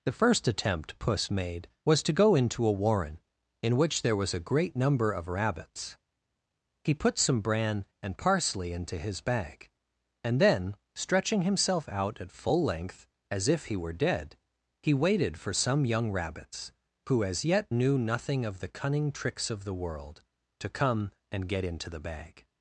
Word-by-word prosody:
The 225 - +2
first 235 - +5
attempt 100 -8 -1
Puss - - 0
made 90 -3 -4 0.2
was 155 -1 +5
to 170 - +2
go 210 +5 +7
into 120 -3 +2
a 105 - +5
warren, 100 -6 0 0.4
in 115 +2 +2
which 155 +2 +3
there 115 -5 +2
was 100 -1 -1
a 85 -2 -6
great 150 +7 +1
number 125 -4 +2
of 85 -3 -7
rabbits. 105 +4 -4 0.9
He 155 - +4
put 230 - +1
some 130 -9 +4
bran 110 -1 0 0.2
and 100 -3 -7
parsley 140 - +1
into 85 0 -6
his 105 -4 -6
bag; 120 - -4 0.5
and 120 +3 +1
then, 95 +2 +4 0.2
stretching 190 +2 +2
himself 185 -3 +2
out 100 +1 -3
at 90 +2 -12
full 165 +3 +1
length, 90 0 -5 0.2
as 100 +8 0
if 160 -1 +2
he 110 - -4
were 85 -2 -2
dead, - - -2 0.4
he 150 - +3
waited 175 +10 +2
for - - -6
some 140 +3 +3
young 115 -2 0
rabbits, 80 -7 -7 0.4
who 125 -5 +3
as 95 -3 -1
yet 195 +6 +2
knew 130 +4 +2
nothing 120 +2 -1
of 100 -4 -6
the - - -8
cunning 145 +1 -1
tricks 130 -4 -3
of 105 -4 -7
the 100 - -5
world, 80 -5 -9 0.4
to - - -6
come 115 -8 0 0.2
and 95 -3 -5
get 95 -2 -1
into 85 -2 -6
the 80 -1 -10
bag. 80 0 -12
110 Hz, 180 wpm, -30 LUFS, 95-145 Hz, 0.9 s, go